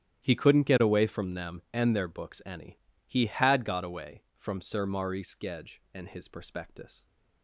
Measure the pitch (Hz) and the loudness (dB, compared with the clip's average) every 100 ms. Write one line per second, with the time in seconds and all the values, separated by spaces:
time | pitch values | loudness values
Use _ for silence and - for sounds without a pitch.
0 | _ _ - 123 147 143 139 127 110 104 | _ _ 0 4 6 6 6 4 6 6
1 | 110 - 95 90 85 87 _ 120 120 107 | 4 0 -4 -4 -8 -10 _ 0 2 2
2 | 90 - 80 - 98 85 76 - _ _ | -2 -6 -10 -10 -12 -12 -14 -20 _ _
3 | _ 127 117 - 131 139 110 90 90 87 | _ 0 0 2 2 2 0 -4 -4 -8
4 | 73 80 _ _ - 95 - 107 98 98 | -12 -16 _ _ -6 -6 -4 -4 -2 -2
5 | 95 95 95 - 98 85 78 - _ 95 | -2 -4 -8 -10 -8 -8 -14 -20 _ -14
6 | 90 90 - - - 85 82 - - - | -12 -12 -12 -14 -12 -12 -12 -16 -18 -20
7 | _ _ _ _ | _ _ _ _